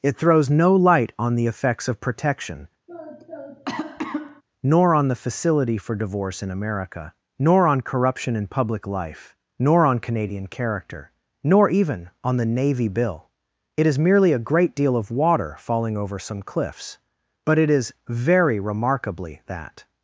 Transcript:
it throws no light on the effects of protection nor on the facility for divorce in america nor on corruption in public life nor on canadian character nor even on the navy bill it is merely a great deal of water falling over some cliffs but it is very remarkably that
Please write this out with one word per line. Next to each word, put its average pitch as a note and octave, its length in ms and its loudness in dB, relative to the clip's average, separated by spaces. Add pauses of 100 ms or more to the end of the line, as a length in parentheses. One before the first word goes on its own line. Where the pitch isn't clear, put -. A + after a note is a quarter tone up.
it C#3 140 0
throws D#3+ 320 4
no E3 260 4
light F3+ 440 4
on A#2+ 160 0
the A#2 100 0
effects A#2 420 -2
of B2+ 140 -4
protection G#2 680 -6 (2000)
nor E3 320 4
on C#3+ 140 2
the B2+ 60 0
facility C3 640 -2
for A2 200 -6
divorce G2 440 -6
in G2 80 -6
america F#2+ 640 -6 (240)
nor F3 300 4
on C#3 140 2
corruption B2+ 560 -2
in G2+ 100 -4
public A2+ 400 -4
life F2+ 480 -8 (240)
nor D#3 260 4
on B2 140 2
canadian G2+ 480 -4
character G2 640 -6 (320)
nor F#3+ 260 6
even D3+ 420 -2 (120)
on B2+ 140 0
the A#2+ 80 0
navy B2 420 0
bill G2 380 -2 (500)
it D#3+ 120 2
is C#3 120 2
merely F#3 320 4
a B2+ 80 2
great D#3+ 340 0
deal C#3+ 220 0
of A2 160 -2
water B2 480 0
falling A2+ 380 -2
over G2+ 200 -4
some G2+ 260 -10
cliffs - 540 -8 (460)
but D#3 160 2
it D#3 100 2
is C#3 240 0 (140)
very B2+ 540 0
remarkably G#2 840 -4
that E2 380 -12 (180)